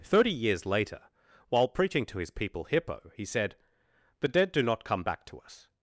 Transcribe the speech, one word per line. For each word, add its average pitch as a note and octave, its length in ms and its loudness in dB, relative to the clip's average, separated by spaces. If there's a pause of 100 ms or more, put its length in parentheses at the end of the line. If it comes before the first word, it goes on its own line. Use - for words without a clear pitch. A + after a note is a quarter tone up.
Thirty A3+ 280 4
years A2+ 340 0
later, G#2 360 -2 (480)
while B2 180 4
preaching E3 400 0
to G2 100 -10
his F2 140 -6
people F2 340 -6
Hippo, F#2 480 -4
he G#2 120 -10
said: G#2 300 -2 (680)
"The C#3 80 -2
dead F3+ 220 2
do C#3+ 120 0
not A#2 220 0
come F#2+ 180 -2
back E2+ 240 -4
to - 120 -16
us. - 300 -20 (140)